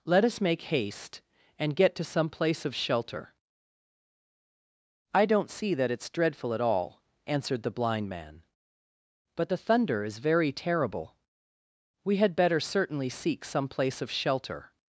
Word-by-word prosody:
Let 180 +6 +6
us 235 -2 0
make 165 -4 +1
haste 115 -11 -4 0.4
and 150 -1 -1
get 185 +3 +6
to 175 - -4
some 160 0 0
place 160 0 -1
of 150 - -2
shelter." 115 0 -2 1.8
"I 195 +3 +7
don't 215 -2 +3
see 210 -4 -2
that 130 -4 +1
it's 120 - -5
dreadful 155 -8 0
at 110 - -2
all," 95 -7 0 0.3
answered 140 -5 -2
the 120 - -1
Blind 110 -3 -2
Man; 80 -3 -12 0.9
"but 170 +2 -2
the 185 - +1
thunder 225 - +2
is 105 +1 -7
very 155 +1 +3
terrible; 140 - -2 0.9
we 200 +1 +2
had 205 -3 +4
better 170 -2 +4
certainly 150 -5 -1
seek - - -3
some 140 -2 -2
place 130 -1 -2
of - - -6
shelter." 135 -5 -2
150 Hz, 155 wpm, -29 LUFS, 120-175 Hz, 1.8 s, I